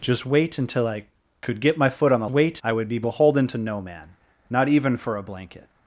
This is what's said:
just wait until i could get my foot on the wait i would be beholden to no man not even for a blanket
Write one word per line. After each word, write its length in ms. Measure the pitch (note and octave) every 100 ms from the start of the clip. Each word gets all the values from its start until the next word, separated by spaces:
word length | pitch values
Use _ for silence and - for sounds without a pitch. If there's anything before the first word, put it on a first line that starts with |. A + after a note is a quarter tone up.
just 240 | - B2
wait 320 | B2+ D3 D#3+ -
until 300 | B2 B2+ A#2
i 160 | G#2+ G2+ _ _ _
could 200 | - G#2+
get 160 | C#3 D#3+
my 120 | C3+
foot 220 | - D3
on 80 | B2
the 80 | A2
wait 320 | C3+ D#3+ -
i 80 | A2+
would 160 | A2+ A2
be 120 | A#2
beholden 480 | A#2 - D3+ C#3 B2+
to 80 | A#2
no 240 | A2 G#2
man 340 | F#2 E2+ E2 F2+ _ _ _
not 200 | B2 C3+
even 280 | D3 C#3 A#2+
for 200 | - G#2
a 60 |
blanket 460 | G2 F#2+ F#2 - - _